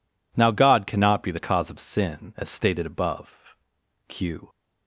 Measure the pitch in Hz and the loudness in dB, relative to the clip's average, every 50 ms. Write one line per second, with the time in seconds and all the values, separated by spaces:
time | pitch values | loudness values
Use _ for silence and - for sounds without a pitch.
0 | _ _ _ _ _ _ _ - 117 117 107 104 135 139 127 113 101 - - 101 | _ _ _ _ _ _ _ 2 2 2 4 4 6 6 6 4 2 -2 0 2
1 | 101 104 104 98 - 104 82 87 - - 98 90 82 - 76 - - - - 107 | 4 4 4 2 -2 -6 -6 -6 -2 0 0 0 0 -2 -8 -6 -4 -2 0 0
2 | 101 85 76 - - - - - 98 - - - - 101 90 82 85 80 90 - | -2 -2 -4 -10 -16 -18 -10 -8 -6 -6 -4 0 0 0 0 0 -6 -8 -4 -2
3 | 90 85 76 - - - - _ _ - _ _ _ _ _ _ _ _ _ _ | -2 -2 -2 -6 -12 -20 -20 _ _ -20 _ _ _ _ _ _ _ _ _ _
4 | _ _ - - 95 85 80 - 98 - _ _ _ _ _ _ _ | _ _ -8 -6 -6 -6 -6 -8 -14 -20 _ _ _ _ _ _ _